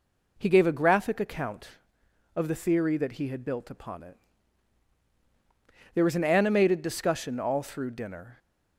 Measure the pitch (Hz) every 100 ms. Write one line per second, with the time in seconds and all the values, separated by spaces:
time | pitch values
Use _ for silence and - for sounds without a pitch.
0 | _ _ _ _ 196 185 170 139 160 196
1 | - 214 202 - 123 104 - - _ _
2 | _ _ _ - 156 160 - 170 160 156
3 | 139 123 139 131 127 123 - 135 - 90
4 | 87 - _ _ _ _ _ _ _ _
5 | _ _ _ _ _ _ _ _ - 175
6 | 170 170 156 180 208 208 190 175 160 -
7 | 180 160 - 123 110 139 143 - 127 117
8 | 107 87 104 120 _ _ _